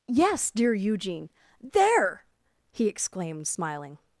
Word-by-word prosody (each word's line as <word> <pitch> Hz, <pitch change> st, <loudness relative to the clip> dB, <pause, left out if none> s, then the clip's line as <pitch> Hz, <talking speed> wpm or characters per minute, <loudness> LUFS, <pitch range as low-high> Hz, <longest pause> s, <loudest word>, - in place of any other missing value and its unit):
'Yes, 330 Hz, +8 st, +3 dB
dear 235 Hz, +1 st, +2 dB
Eugene.' 195 Hz, -6 st, -3 dB, 0.3 s
'There!' 395 Hz, -, +3 dB, 0.5 s
he 230 Hz, -, 0 dB
exclaimed, 165 Hz, -6 st, -4 dB
smiling. 150 Hz, -4 st, -5 dB
210 Hz, 100 wpm, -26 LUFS, 160-250 Hz, 0.5 s, Yes